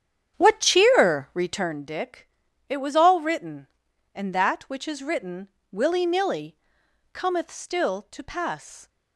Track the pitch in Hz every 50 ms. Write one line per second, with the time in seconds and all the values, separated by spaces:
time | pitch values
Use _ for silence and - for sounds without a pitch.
0 | _ _ _ _ _ _ _ _ 330 427 427 - - - - 370 403 480 523 381
1 | 233 180 151 139 139 _ _ 180 180 175 - - 190 170 151 147 143 147 156 165
2 | 233 - - - _ _ _ _ _ _ _ _ _ _ 277 285 262 285 262 311
3 | 330 359 370 349 294 311 330 294 - 160 151 143 135 _ _ _ _ _ _ _
4 | _ _ _ 196 202 190 180 185 185 226 311 - - _ 269 262 - 311 302 262
5 | 269 277 339 262 196 180 175 180 196 _ _ _ _ _ - 185 254 330 349 359
6 | 359 339 349 370 392 359 202 156 151 156 _ _ _ _ _ _ _ _ _ _
7 | _ _ _ - - 370 359 349 320 - - - - - 359 359 330 226 185 196
8 | - _ - - 269 - - 349 349 285 156 143 - - - - - _ _ _
9 | _ _ _